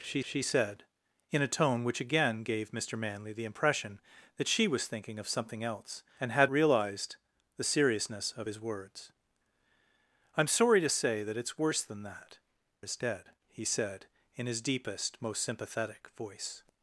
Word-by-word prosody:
she 140 Hz, -3 st, -2 dB
she 140 Hz, +1 st, -3 dB
said, 105 Hz, -4 st, +1 dB, 0.5 s
in 150 Hz, -2 st, +3 dB
a 140 Hz, -, +3 dB
tone 125 Hz, -5 st, +3 dB
which 120 Hz, +3 st, -1 dB
again 130 Hz, -5 st, +3 dB
gave 110 Hz, -1 st, -3 dB
Mister 115 Hz, 0 st, -4 dB
Manley 105 Hz, -1 st, -6 dB
the 115 Hz, +1 st, -7 dB
impression 105 Hz, -3 st, 0 dB, 0.4 s
that -, -, -1 dB
she 225 Hz, -1 st, +6 dB
was -, -, 0 dB
thinking 110 Hz, -1 st, -9 dB
of 105 Hz, -, -8 dB
something 115 Hz, -2 st, -3 dB
else 110 Hz, -4 st, -6 dB, 0.2 s
and 125 Hz, -3 st, -3 dB
had 140 Hz, +1 st, +7 dB
realized 120 Hz, -9 st, +3 dB, 0.4 s
the -, -, -3 dB
seriousness 110 Hz, -7 st, +2 dB
of 110 Hz, -1 st, -9 dB
his 110 Hz, 0 st, -7 dB
words. 105 Hz, -4 st, -9 dB, 1.2 s
"I'm 155 Hz, -1 st, +4 dB
sorry 230 Hz, -1 st, +7 dB
to 145 Hz, -, +2 dB
say 110 Hz, -5 st, +2 dB
that 110 Hz, +2 st, -5 dB
it's 120 Hz, +4 st, -5 dB
worse 155 Hz, 0 st, +2 dB
than 105 Hz, -1 st, -11 dB
that. 100 Hz, -1 st, -15 dB, 0.4 s
Is -, -, -4 dB
dead," -, -, -4 dB, 0.2 s
he -, -, -10 dB
said, -, -, -1 dB, 0.3 s
in 120 Hz, -, -5 dB
his 115 Hz, -2 st, -2 dB
deepest, 130 Hz, -7 st, -2 dB
most -, -, -3 dB
sympathetic -, -, -5 dB
voice. -, -, -8 dB
115 Hz, 170 wpm, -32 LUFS, 105-140 Hz, 1.2 s, had